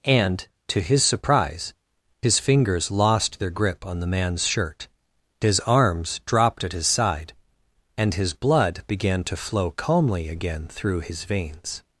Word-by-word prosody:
And, 110 -9 +2 0.2
to - - 0
his 140 0 +3
surprise, - - +2 0.5
his 115 -4 +5
fingers 125 - +2
lost 105 +2 +2
their 95 -4 -4
grip 95 0 -2
on 90 -2 -7
the 85 - -5
man's 90 -1 -1
shirt, - - -2 0.5
his 105 -4 +3
arms 105 -10 +2
dropped 115 -2 +2
at 95 -1 -5
his 85 -3 -1
side, 80 +2 +1 0.6
and 105 -4 0
his 95 -3 -1
blood 145 - +1
began 95 -3 -1
to - - -5
flow 100 -5 -2
calmly 115 - 0
again 80 0 -7
through 90 0 -4
his 85 +1 -9
veins. 85 -5 -6
95 Hz, 150 wpm, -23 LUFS, 85-110 Hz, 0.6 s, his